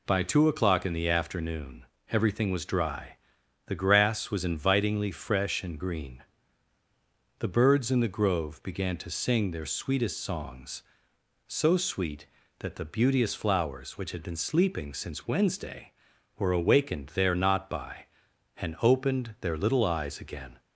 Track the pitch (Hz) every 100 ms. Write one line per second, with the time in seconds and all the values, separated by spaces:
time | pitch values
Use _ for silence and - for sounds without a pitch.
0 | - 95 90 147 156 151 107 90 92 82
1 | 82 85 82 90 82 80 69 62 - _
2 | _ 110 107 98 104 90 - 90 80 69
3 | - - _ _ _ _ - 87 95 104
4 | 104 110 - 98 90 80 82 101 104 104
5 | 104 90 - 101 98 - 92 78 92 82
6 | 69 64 - _ _ _ _ _ _ _
7 | _ _ _ _ 104 101 131 143 120 127
8 | 117 90 101 87 78 76 - 87 92 85
9 | 87 - - 117 101 82 78 - - 135
10 | 113 - - 82 71 65 69 - _ _
11 | _ _ _ _ _ - 156 180 - -
12 | 85 73 - _ _ _ 92 - 80 110
13 | 127 135 110 - 107 92 80 65 67 -
14 | 95 87 90 85 - 160 190 190 73 71
15 | 92 76 - 147 208 - 69 - - _
16 | _ _ _ - 95 90 87 135 143 76
17 | 69 - 95 90 92 95 - 78 - -
18 | - _ _ _ _ - 87 80 117 131
19 | 135 131 117 107 90 78 101 131 95 82
20 | 73 - - 73 65 60 _